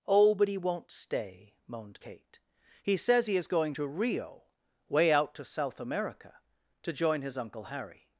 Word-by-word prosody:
"Oh, 205 +2 +7
but 205 0 +3
he 200 -1 -4
won't 180 -2 -4
stay!" 100 +1 -4
moaned 110 -4 -13
Kate. - - -18 0.4
"He 200 - +2
says 240 +4 +6
he 205 - 0
is 180 -3 0
going 160 -4 0
to 145 +1 -4
Rio 225 - -4 0.5
way 160 +3 +5
out 150 -1 +3
to - - -9
South - - -2
America - - -6 0.4
to 170 - -4
join 155 -1 0
his 135 -1 -4
Uncle 110 -3 -8
Harry." - - -11
160 Hz, 175 wpm, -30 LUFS, 135-200 Hz, 0.5 s, Oh